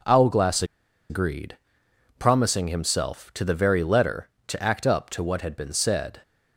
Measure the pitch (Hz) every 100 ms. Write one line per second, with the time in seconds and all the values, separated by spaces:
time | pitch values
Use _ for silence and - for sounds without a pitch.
0 | - 131 131 107 92 - 90 _ _ _
1 | _ - 90 71 - - _ _ _ _
2 | _ _ 123 127 113 101 87 87 82 -
3 | 65 - - - 92 82 98 92 80 113
4 | 90 - - _ - - 107 107 135 90
5 | - - 87 90 85 73 73 78 - 92
6 | 67 - _ _ _